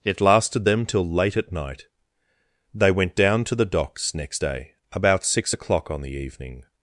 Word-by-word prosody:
It 100 -1 -2
lasted 110 +3 +4
them 105 +3 +2
till 90 -4 -1
late 90 +5 0
at 110 - -2
night. 75 -6 -9 0.9
They 100 -2 +4
went 95 -1 0
down 105 +4 +3
to 125 - -3
the 115 -1 +2
Docks - - -3
next - - -6
day, - - -6 0.2
about 95 -1 +2
six 95 - +1
o'clock - - -3
on 75 -2 -7
the 70 -1 -11
evening. 65 -2 -12
95 Hz, 185 wpm, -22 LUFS, 80-105 Hz, 0.9 s, lasted